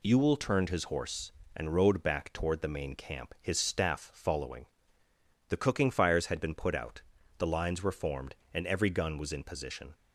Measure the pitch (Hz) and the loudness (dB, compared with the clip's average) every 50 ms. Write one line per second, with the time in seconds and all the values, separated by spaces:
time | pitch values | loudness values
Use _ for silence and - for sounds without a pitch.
0 | - 101 117 131 139 147 147 - - - 104 95 92 87 90 85 - - - 67 | 4 6 4 6 6 4 2 2 2 2 2 2 2 2 0 -4 -2 -2 -4 -4
1 | 60 - - - - - - - - - - - 78 80 80 90 95 101 98 87 | -4 -4 -8 -10 -10 -12 -14 -20 -20 -14 -8 -6 -4 0 4 6 6 6 6 6
2 | - 87 73 71 - - _ - 85 80 80 80 - 76 76 71 69 69 - - | 2 0 -2 -2 -4 -10 _ -4 0 0 0 0 -2 -4 -4 -4 -6 -6 -8 -10
3 | - - - 64 62 - - - _ - 90 - - - - - 98 87 73 - | -10 -10 -10 -10 -10 -14 -18 -8 _ -2 -2 0 0 0 0 2 2 2 0 -2
4 | - - - - - 95 80 73 71 69 62 62 78 _ _ _ _ _ _ _ | -6 -18 -20 -4 0 0 0 0 -2 -6 -10 -14 -16 _ _ _ _ _ _ _
5 | _ _ _ _ _ _ _ _ _ _ - - - 135 123 - 143 131 - - | _ _ _ _ _ _ _ _ _ _ -6 0 0 0 2 2 0 2 4 4
6 | 95 87 85 85 - - 90 78 - 80 78 - - 92 82 69 58 60 - - | 4 6 6 4 2 0 -4 -4 -4 -6 -6 -2 -2 -2 -2 -2 -6 -8 -14 -18
7 | - - - _ _ - _ _ 87 82 82 80 87 87 90 87 98 98 - - | -20 -20 -20 _ _ -20 _ _ -2 -2 0 0 0 -2 -2 -2 -2 -4 -4 -2
8 | - 80 71 65 67 69 - _ _ _ - 87 90 87 95 90 107 98 85 92 | -4 -4 -4 -4 -8 -10 -14 _ _ _ -6 -6 -2 -2 0 2 2 2 2 0
9 | 82 80 78 73 76 73 76 69 - - 87 76 69 65 - - - - - _ | 0 0 -2 -4 -6 -6 -6 -8 -8 -10 -12 -12 -10 -10 -10 -12 -12 -16 -18 _
10 | _ _ | _ _